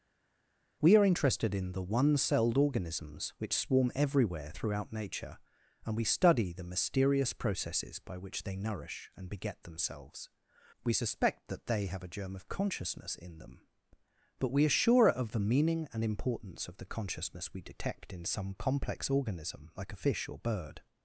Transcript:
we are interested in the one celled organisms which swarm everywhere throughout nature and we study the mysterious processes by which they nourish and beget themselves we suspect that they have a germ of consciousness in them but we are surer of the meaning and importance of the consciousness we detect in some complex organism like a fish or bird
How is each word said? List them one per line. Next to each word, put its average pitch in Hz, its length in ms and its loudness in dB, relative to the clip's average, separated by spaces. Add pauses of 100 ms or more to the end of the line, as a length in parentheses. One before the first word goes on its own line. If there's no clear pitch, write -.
(800)
we 180 140 10
are 208 100 8
interested 113 500 2
in 92 180 -2
the 92 100 -2
one 127 340 4
celled 120 400 2
organisms 87 800 -2
which - 180 -2
swarm 131 380 4
everywhere 117 580 2
throughout 104 400 -2
nature 101 460 -8 (480)
and 107 100 -2
we 113 80 0
study 123 480 4
the 87 120 -10
mysterious 135 680 2
processes - 680 -4
by 92 200 -10
which 92 240 -8
they 98 140 -4
nourish 98 600 -6
and 92 140 -10
beget 98 320 -6
themselves 76 680 -10 (560)
we 120 80 2
suspect - 560 -2
that - 180 -8
they 104 200 0
have 90 180 -6
a 87 80 -10
germ 95 240 -6
of - 140 -12
consciousness - 680 -4
in 82 220 -14
them - 300 -18 (680)
but 120 140 0
we 143 140 4
are - 160 2
surer 240 260 8
of 117 240 0
the 113 80 0
meaning 151 540 2
and 113 100 0
importance 110 640 -2
of 92 80 -14
the - 80 -10
consciousness - 680 -8
we 92 80 -8
detect - 500 -8
in 87 140 -8
some 95 260 -4
complex - 560 -2
organism 95 680 -4
like - 160 -8
a - 80 -14
fish - 260 0
or - 100 -10
bird 87 440 -6 (220)